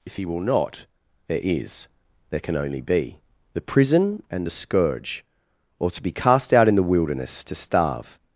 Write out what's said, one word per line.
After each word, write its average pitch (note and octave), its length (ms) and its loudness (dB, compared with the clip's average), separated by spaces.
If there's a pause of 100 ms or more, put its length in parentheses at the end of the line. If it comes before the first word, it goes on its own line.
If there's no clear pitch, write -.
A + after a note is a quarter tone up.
If - 120 -12
he G2 100 -6
will E2+ 160 -4
not, G#2 440 -2 (420)
there E2 140 -2
is, D#2 460 -4 (420)
there D#2 100 -6
can E2 160 -4
only C#2+ 260 -4
be, C#2 360 -2 (360)
the - 80 -4
prison E3+ 680 2
and F2+ 180 -4
the E2+ 40 -4
scourge, - 760 -2 (540)
or F2+ 120 0
to - 120 -10
be F2+ 80 -4
cast B2+ 420 2
out A#2 160 8
in G#2 60 4
the F#2+ 80 4
wilderness D#2+ 640 0
to - 100 -8
starve. D2+ 640 -2 (160)